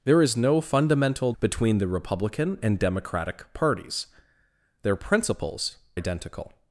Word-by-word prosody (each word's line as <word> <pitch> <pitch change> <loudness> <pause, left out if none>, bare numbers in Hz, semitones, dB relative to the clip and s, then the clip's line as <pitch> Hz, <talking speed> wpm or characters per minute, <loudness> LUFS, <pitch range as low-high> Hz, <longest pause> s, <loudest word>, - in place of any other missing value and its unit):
There 150 +5 +7
is 140 -7 +4
no 135 +7 +4
fundamental 140 -4 +2
between 110 -2 +2
the 100 -1 +1
Republican 105 - -2
and 105 -3 +1
Democratic 95 +1 -3
parties. - - -1 0.7
Their 100 -1 +1
principles 210 - -1 0.2
identical. 90 0 -7
120 Hz, 115 wpm, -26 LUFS, 100-150 Hz, 0.7 s, There